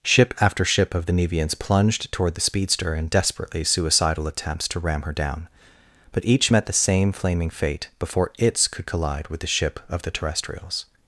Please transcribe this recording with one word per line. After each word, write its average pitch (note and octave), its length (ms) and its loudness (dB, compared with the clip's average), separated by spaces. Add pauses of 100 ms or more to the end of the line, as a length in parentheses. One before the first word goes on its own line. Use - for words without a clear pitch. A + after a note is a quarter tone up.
Ship - 380 4
after G2 240 2
ship - 300 0
of E2+ 100 -2
the - 80 0
Nevians E2 440 0
plunged G2+ 540 2
toward F2 220 0
the - 80 -6
speedster F2+ 540 -2
in D#2+ 120 -2
desperately - 560 0
suicidal D#2+ 640 2
attempts D#2 420 -6
to - 100 -4
ram D#2 240 -2
her D#2+ 100 -6
down, D2+ 340 -4 (640)
but - 140 -2
each B2 260 4
met A2 180 4
the F#2+ 60 -6
same G2 380 2
flaming F2 400 -2
fate - 380 -4 (100)
before - 400 0
its - 300 2
could - 160 -8
collide D2 440 -2
with D#2+ 120 -8
the - 60 -6
ship - 420 -2
of E2+ 140 -4
the D#2 80 -6
Terrestrials. - 760 -6 (240)